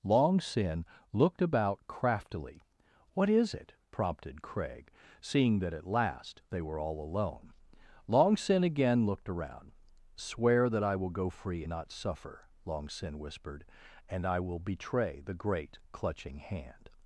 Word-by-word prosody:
Long 185 +5 +6
Sin 90 - -1 0.3
looked 175 +5 +4
about 110 - +2
craftily. - - -2 0.5
"What 195 +2 +3
is 220 0 +5
it?" - - -12 0.2
prompted - - -4
Craig, - - -7 0.3
seeing 125 -7 +4
that 90 -3 -3
at 80 - -11
last 115 +2 -1
they 95 - -4
were 80 -1 -5
all 80 0 -4
alone. 85 +4 -4 0.5
Long 210 - +7
Sin 195 -2 +3
again 130 -9 +4
looked 100 -1 -3
around. 80 -9 -8 0.4
"Swear 120 +1 +4
that 110 -2 +1
I 100 -1 +2
will 95 -1 -3
go 90 +1 -2
free 85 -3 -7
not 80 -2 -7
suffer," - - -8 0.2
Long 75 -2 -6
Sin 75 +1 -8
whispered, 75 0 -12 0.4
"and 90 -1 -4
I 90 -1 +1
will 90 -1 -5
betray 85 -6 -2
the 70 +7 -8
great 90 -5 -3
Clutching 70 - -6
Hand." 75 -6 -11
95 Hz, 150 wpm, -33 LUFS, 80-120 Hz, 0.5 s, Long